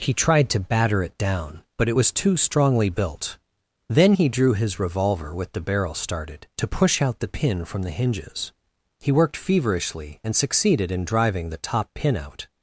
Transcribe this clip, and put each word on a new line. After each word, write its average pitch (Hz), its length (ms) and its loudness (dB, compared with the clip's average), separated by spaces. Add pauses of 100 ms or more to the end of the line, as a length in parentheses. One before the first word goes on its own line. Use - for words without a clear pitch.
He 131 140 -2
tried 151 340 4
to 110 100 0
batter 104 440 2
it 85 160 -8
down, 87 420 -4 (160)
but 113 100 2
it 117 60 0
was 120 220 2
too 190 240 2
strongly 127 520 2
built. 90 480 -6 (520)
Then 165 240 6
he 185 180 4
drew 127 260 2
his 104 260 -2
revolver 87 560 -2
with 90 160 -6
the 95 100 -6
barrel 98 320 -2
started 76 540 -8 (100)
to - 80 -2
push - 340 2
out 131 200 0
the 98 80 -6
pin 92 360 -2
from 95 200 -6
the 87 80 -4
hinges. 104 640 -4 (460)
He 143 120 0
worked 151 260 2
feverishly 92 840 -2
and 110 120 -4
succeeded 131 540 0
in 90 160 -2
driving 95 440 0
the 80 80 -6
top - 360 -4
pin 135 240 0
out. 73 300 -12 (140)